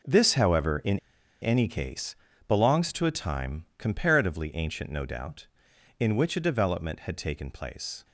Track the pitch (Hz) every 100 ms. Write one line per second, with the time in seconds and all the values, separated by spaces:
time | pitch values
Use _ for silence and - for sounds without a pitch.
0 | - 180 233 135 101 82 78 73 98 101
1 | _ _ _ _ - 123 117 - 65 65
2 | - - _ _ - 104 117 156 170 -
3 | 170 160 87 69 65 76 - - 110 101
4 | 175 151 95 78 78 76 80 - - 73
5 | 67 62 64 - - _ _ _ _ _
6 | 113 107 170 185 165 117 95 87 80 -
7 | - 85 80 73 69 - 64 - - -
8 | _